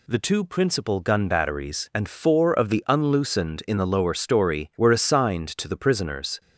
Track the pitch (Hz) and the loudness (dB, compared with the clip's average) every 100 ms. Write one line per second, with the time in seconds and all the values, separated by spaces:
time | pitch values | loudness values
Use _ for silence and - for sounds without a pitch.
0 | - 117 - 208 185 - 185 - 117 98 | -2 -4 0 -2 0 0 0 0 -2 -2
1 | 90 104 98 87 73 73 71 71 - 104 | 0 0 2 0 0 -4 -6 -10 -6 -6
2 | 104 - 165 156 170 - 110 107 - 143 | -6 -2 2 4 4 2 2 0 0 0
3 | 147 143 143 104 80 80 - 104 92 98 | 2 0 0 -2 -2 -6 -4 -2 2 2
4 | 87 80 - 117 92 76 76 - 117 117 | 0 -2 0 2 2 0 -6 2 4 4
5 | - 143 120 87 80 - 76 87 135 110 | 2 2 2 -2 -6 -10 -8 -2 0 0
6 | 82 69 67 - _ | -2 -6 -8 -12 _